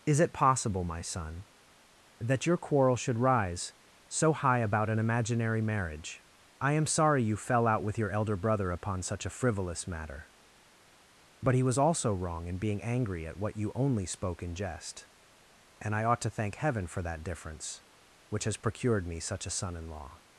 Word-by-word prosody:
Is 150 -1 +4
it 170 - +5
possible, 120 -10 +3
my 85 0 -6
son, 85 -1 -7 0.8
that 135 +5 +1
your 170 +1 +5
quarrel 135 -6 +4
should 115 +2 -1
rise 115 -9 +2 0.3
so 155 0 +4
high 125 -4 +3
about 110 -1 +2
an 110 0 +1
imaginary 115 0 +1
marriage? 95 -8 -4 0.4
I 135 +2 +4
am 155 0 +3
sorry 150 -3 +5
you 110 -1 +1
fell 115 +3 +2
out 110 -2 +3
with 105 +2 -4
your 105 -3 0
elder 105 0 0
brother 100 -2 +1
upon 95 +1 -5
such 100 +1 -4
a 100 - -7
frivolous 100 -9 -1
matter; 80 -5 -10 1.1
but 130 - +4
he 130 - +5
was 130 +1 +2
also 145 -6 +4
wrong 85 -2 -5
in 90 +1 -5
being 105 0 -2
angry 100 -8 -2
at - - -11
what 105 +2 -5
you 105 -1 -3
only 125 -7 +1
spoke 90 0 -5
in 85 -1 -7
jest, 95 -4 -8 0.7
and 105 0 -3
I 110 +1 0
ought 120 0 +3
to 115 - -1
thank 105 -2 -4
heaven 115 - -1
for 95 +4 -6
that 85 -2 -6
difference 80 -3 -9 0.5
which 105 +1 -3
has 105 -2 0
procured 115 -4 0
me 85 -1 -7
such - - -5
a - - -7
son 90 - -3
in 80 0 -11
law. 75 -4 -15
105 Hz, 190 wpm, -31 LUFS, 90-125 Hz, 1.1 s, it